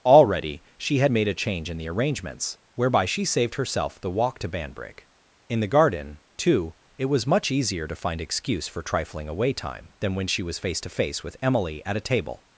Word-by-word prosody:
Already 100 - +8
she 140 - +1
had 140 -1 +5
made 110 -5 +2
a 100 - +1
change 90 -3 -3
in 85 - -7
the 80 0 -7
arrangements, 125 - -2 0.2
whereby 125 +1 +3
she 200 - 0
saved 120 - +2
herself - - -2
the 95 - -4
walk 115 +7 0
to - - -4
Banbrigg; - - -9 0.4
in 115 -1 -1
the 105 - 0
garden, 85 - +4 0.2
too, 80 0 +2 0.2
it 130 - 0
was 135 -5 +1
much 200 -1 +3
easier 100 - 0
to 85 - -7
find 85 -3 -4
excuse 80 - -2
for - - -8
trifling 75 0 -4
away 115 - 0
time - - -9
than 100 -3 -1
when 95 0 -2
she 100 +3 +1
was 85 -2 -5
face - - -2
to - - -8
face - - -2
with - - -10
Emily 105 -13 0
at 100 +2 -3
a - - -1
table. - - -2
105 Hz, 210 wpm, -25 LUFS, 85-130 Hz, 0.4 s, Already